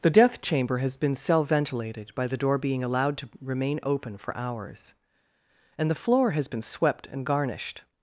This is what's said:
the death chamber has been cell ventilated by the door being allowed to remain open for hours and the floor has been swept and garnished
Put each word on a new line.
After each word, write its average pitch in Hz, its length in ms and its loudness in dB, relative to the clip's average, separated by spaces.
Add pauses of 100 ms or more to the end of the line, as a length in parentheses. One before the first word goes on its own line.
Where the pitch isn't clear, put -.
the 170 80 4
death 220 320 6
chamber 127 380 0
has 131 180 -2
been 143 160 2
cell 160 300 2
ventilated 120 720 -2
by 127 100 -2
the 123 120 -2
door 139 200 2
being 135 260 -2
allowed 131 360 0
to 127 100 -12 (100)
remain 135 440 -2
open 135 340 -4
for - 180 -8
hours 120 600 -8 (800)
and 156 140 0
the 156 120 -2
floor 247 300 4
has 147 160 0
been 113 140 -4
swept - 460 -2
and 135 180 -8
garnished 139 560 -2 (220)